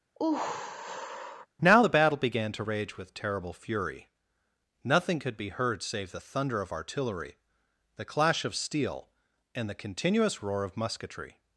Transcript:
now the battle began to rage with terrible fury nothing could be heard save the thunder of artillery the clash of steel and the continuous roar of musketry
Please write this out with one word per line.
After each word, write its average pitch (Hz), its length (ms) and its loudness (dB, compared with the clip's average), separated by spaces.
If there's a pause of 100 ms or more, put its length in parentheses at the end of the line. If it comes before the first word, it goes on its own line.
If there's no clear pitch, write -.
(1600)
now 208 200 10
the 220 100 8
battle 151 280 6
began 113 360 0
to 110 100 -6
rage 104 360 -2
with 92 160 -12
terrible 98 400 -4
fury 90 560 -4 (760)
nothing 147 380 2
could 123 160 -6
be 101 120 -6
heard 120 340 -2
save 98 280 -6
the 90 80 -10
thunder 127 440 -2
of 92 100 -6
artillery 85 640 -6 (600)
the 107 100 -8
clash 156 380 2
of 120 120 -4
steel 98 540 -2 (440)
and 117 160 -4
the 98 60 -6
continuous 196 680 0
roar 101 220 0
of 95 120 -6
musketry - 680 -6 (160)